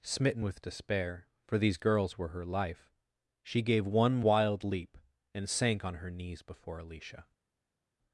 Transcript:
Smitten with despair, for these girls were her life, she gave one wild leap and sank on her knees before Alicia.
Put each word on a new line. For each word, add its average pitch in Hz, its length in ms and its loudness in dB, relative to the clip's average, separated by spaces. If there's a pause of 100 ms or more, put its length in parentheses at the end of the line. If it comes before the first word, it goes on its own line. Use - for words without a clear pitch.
Smitten 120 420 0
with 98 180 -4
despair, 87 640 -4 (180)
for 110 140 0
these 101 180 4
girls 107 400 2
were 87 120 -4
her 87 160 -8
life, 90 440 -4 (540)
she - 180 -2
gave 110 240 2
one 113 380 4
wild 107 420 4
leap 95 360 -4 (360)
and 98 160 -6
sank 110 360 0
on 90 100 -6
her 87 160 -10
knees 90 320 -10
before 82 360 -12
Alicia. 82 480 -16 (880)